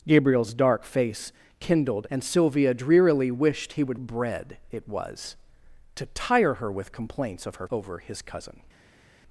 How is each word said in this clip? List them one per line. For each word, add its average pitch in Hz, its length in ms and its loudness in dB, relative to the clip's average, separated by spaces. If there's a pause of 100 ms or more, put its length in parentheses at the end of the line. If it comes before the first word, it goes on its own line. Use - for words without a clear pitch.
Gabriel's 131 460 4
dark 123 300 2
face 120 480 -4 (280)
kindled 131 520 0
and 135 120 -4
Sylvia 143 520 2
drearily 143 560 4
wished 143 420 0
he 151 100 -2
would 127 160 -2
bred 117 640 -6 (140)
it - 160 -10
was - 480 -8 (600)
to - 120 -8
tire 208 480 2
her 110 160 -6
with 95 220 -8
complaints 110 540 -6
of 98 100 -10
her 90 140 -8
over 98 280 -6
his - 220 -12
cousin. - 420 -14 (680)